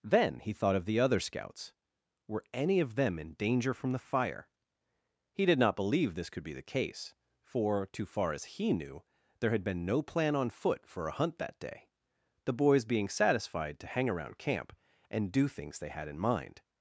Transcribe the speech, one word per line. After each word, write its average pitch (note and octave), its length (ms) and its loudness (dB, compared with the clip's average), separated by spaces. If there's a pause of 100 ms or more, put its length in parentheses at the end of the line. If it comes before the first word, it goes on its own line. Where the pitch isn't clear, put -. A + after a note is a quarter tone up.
Then G#2+ 360 2
he G#2+ 140 -6
thought G2 220 2
of F2+ 100 0
the G#2+ 140 0
other B2 200 4
scouts. - 540 -8 (540)
Were G#2+ 160 -4 (100)
any F3 260 2
of B2 160 0
them G#2+ 240 2
in D#2 140 -10
danger A#2+ 400 2
from B2+ 180 -4
the B2+ 80 -2
fire? A2+ 500 -2 (840)
He G3 120 2
did E3+ 140 6
not A2 160 6
believe G#2 400 2
this E2 140 -6
could E2+ 140 -10
be D2+ 100 -10
the C2 80 -10
case, - 520 -6 (280)
for, G#2 460 0
too G2+ 200 -6
far F2+ 280 -2
as - 260 -10
he G#3 140 2
knew, C#2+ 300 -4 (360)
there A2+ 120 2
had G#2+ 120 0
been F2+ 220 -2
no A2 160 2
plan D#3 340 0
on C3 140 0
foot - 400 -2
for E2 200 -6
a D2+ 80 -4
hunt D#3+ 240 0
that - 200 -8
day, - 300 -12 (560)
the C3+ 80 -2
boys C#3 320 6
being G#2+ 240 0
satisfied G#2 720 0
to - 80 -14
hang B2+ 220 -2
around D#2+ 280 -4
camp, G#2 360 -4 (360)
and G#2 220 -2
do C3+ 160 2
things D2+ 320 -10
they D2+ 100 -8
had D2+ 200 -8
in D2 100 -10
mind. G2+ 420 -2 (200)